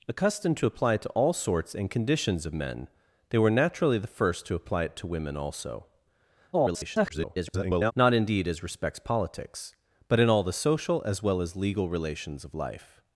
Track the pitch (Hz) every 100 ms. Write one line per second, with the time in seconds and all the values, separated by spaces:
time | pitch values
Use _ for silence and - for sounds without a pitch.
0 | - - 202 - 175 156 123 - 123 110
1 | - 107 143 175 - 85 - 92 95 123
2 | 113 151 - 90 80 78 69 60 65 _
3 | _ _ _ 117 110 117 165 - 160 113
4 | 101 - 95 85 - 85 - 90 82 -
5 | 87 85 76 73 71 - - 57 - _
6 | _ _ _ _ _ 180 117 85 - 220
7 | 202 - 80 90 87 98 95 90 110 127
8 | 123 117 107 101 87 80 85 - 80 -
9 | - 117 87 - - - - _ _ _
10 | _ 117 117 107 90 - 147 156 - 170
11 | 107 98 104 92 87 87 101 101 90 85
12 | 78 76 - 71 71 78 67 - - _
13 | _